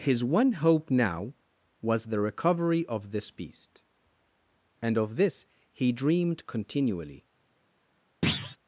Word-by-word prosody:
His 130 -4 +2
one 215 - +4
hope 160 -2 +3
now 120 - +1 0.4
was 115 0 0
the 110 -2 -2
recovery 165 - +1
of 105 -3 -6
this 105 -1 -4
beast, - - -14 1.0
and 115 -1 0
of 110 0 -1
this 195 -3 +1 0.3
he 125 -3 +2
dreamed 165 +6 0
continually. 105 - -3
125 Hz, 110 wpm, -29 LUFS, 110-165 Hz, 1.0 s, one